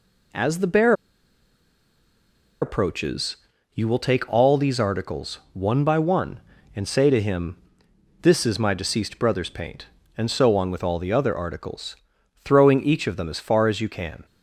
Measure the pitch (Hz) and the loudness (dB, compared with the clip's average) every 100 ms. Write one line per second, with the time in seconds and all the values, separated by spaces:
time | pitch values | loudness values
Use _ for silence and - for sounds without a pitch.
0 | _ _ _ - 127 165 190 208 233 214 | _ _ _ -4 -2 -2 0 4 4 2
1 | _ _ _ _ _ _ _ _ _ _ | _ _ _ _ _ _ _ _ _ _
2 | _ _ _ _ _ _ 147 - 92 - | _ _ _ _ _ _ -6 -2 -2 -2
3 | 71 78 - - _ _ _ - 110 123 | -8 -6 -8 -10 _ _ _ -4 -2 -2
4 | - 127 - 110 131 143 143 123 101 98 | 0 -2 0 2 4 4 0 0 -2 -2
5 | - 76 - - _ 92 95 131 147 156 | -6 -10 -10 -14 _ -4 0 2 2 0
6 | 160 185 98 - _ - _ - 98 - | 2 0 -2 -10 _ -20 _ -10 -4 2
7 | 143 127 104 90 85 87 _ _ _ _ | 4 4 0 -2 -4 -10 _ _ _ _
8 | _ _ 165 175 120 107 107 92 92 113 | _ _ 2 4 0 0 0 0 -2 -4
9 | 101 - 117 92 82 - 76 - - _ | -4 -2 0 0 -6 -10 -12 -12 -20 _
10 | _ - 113 - 127 101 92 90 90 87 | _ -6 -6 2 2 4 -2 -4 -4 -4
11 | 90 120 127 - 87 78 - - - - | -2 0 0 -4 -6 -8 -12 -12 -14 -16
12 | _ _ _ _ - 139 139 135 - 160 | _ _ _ _ 2 6 6 6 2 0
13 | - 90 80 76 - 110 110 101 107 - | -2 -6 -6 -8 0 2 2 0 -6 -8
14 | 85 - - _ | -10 -12 -20 _